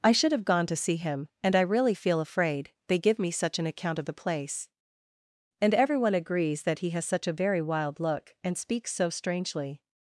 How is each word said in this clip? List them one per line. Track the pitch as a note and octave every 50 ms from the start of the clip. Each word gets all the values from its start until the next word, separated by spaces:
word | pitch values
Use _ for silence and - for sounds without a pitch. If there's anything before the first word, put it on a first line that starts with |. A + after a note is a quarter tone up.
| -
I | A3
should | A#3 - - D#4
have | D4+ A#3+ F#3+
gone | - F#3 F3 E3+
to | E3 E3
see | - - - E3+
him, | E3 E3+ D#3+ C#3+ C#3 C#3+ - _ _ -
and | F#3+ F#3+
I | F#3
really | F#3 F3+ G#3 A#3+ C4 B3 G3
feel | - - F#3 E3+ D#3+
afraid; | D#3 - - F#3+ F3 D#3+ C#3+ C#3 C#3+ - _ _ _
they | - F#3
give | F3 - G#3 A3 -
me | F#3+ E3+
such | E3 - F#3 E3 - -
an | E3
account | D#3+ - - - E3+ D#3+ E3+
of | D#3
the | E3 D3+
place. | - - F#3 E3 D3 C#3 D3 - - - _ _ _ _ _ _ _ _ _ _ _ _ _ _ _ _ _ _ _
And | G#3 G#3+ -
everyone | - C4 C#4 D4 C4+ A#3+ G#3+ G3
agrees | F3+ E3+ - F3+ F3+ E3 D#3 D3 D3 -
that | E3+ D#3 -
he | F3+ F3
has | E3 E3+ -
such | - F#3+ F3+ -
a | F#3 E3
very | D#3 F#3 G3+ G3 E3+
wild | D#3 D#3 D#3+ D#3 D3+ D3 C#3+ -
look, | E3 D#3+ D3+ - _ - _ _ -
and | F3+ F3+
speaks | - - - A3+ A#3+ - -
so | - - F#3 E3+
strangely. | - - - F#3 F3 F3+ F3+ - - D#3 C#3+ C#3 C#3+ - _ _ _ _ _